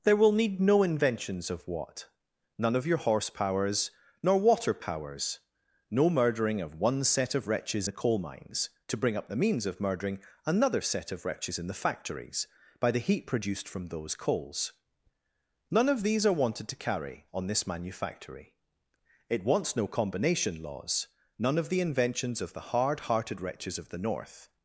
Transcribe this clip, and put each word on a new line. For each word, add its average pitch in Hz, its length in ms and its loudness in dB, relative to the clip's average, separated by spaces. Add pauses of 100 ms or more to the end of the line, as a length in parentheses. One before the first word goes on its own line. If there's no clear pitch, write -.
There 208 120 8
will 214 160 8
need 208 280 2
no 202 220 6
inventions 131 680 0
of 87 160 -6
WATT; 80 400 -6 (500)
none 113 180 2
of 131 120 0
your 165 100 2
horse 110 320 2
powers, 98 640 0 (320)
nor 190 160 4
water 208 340 4
powers; 76 680 -6 (500)
no 139 180 4
murdering 113 500 2
of 80 200 -6
one 131 240 2
set 127 320 0
of 131 120 -2
wretches 104 400 -2
the 101 80 -4
coal 113 260 0
mines, - 500 -6 (200)
to 123 80 0
bring 110 180 0
up - 140 -6
the 101 100 -4
means 160 260 0
of 92 140 -4
murdering 98 400 -2 (260)
another 190 360 2
set - 320 -4
of 87 120 -8
wretches - 320 -4
in 87 100 -6
the 95 140 -8
factories, - 680 -4 (320)
by 120 100 4
the 117 160 -2
heat 196 220 0
produced 101 400 -2
from 90 220 -8
those 78 260 -6
coals; 73 560 -2 (1000)
none 233 180 4
of 262 140 2
these 214 240 2
are 180 140 4
wanted 110 280 0
to - 140 -12
carry 76 500 -4
on 92 140 -2
this 104 220 -2
manufactory. 85 880 -8 (720)
It 110 140 0
wants 160 320 2
no 107 100 2
combination 98 760 0
laws; 73 420 -6 (320)
none 135 220 2
of 151 100 -6
the 185 100 2
inventions 123 640 0
of 87 120 -6
the - 200 -8
hard 135 280 0
hearted 110 380 -2
wretches 90 380 -6
of 85 120 -12
the 87 100 -6
North. 95 500 -6 (140)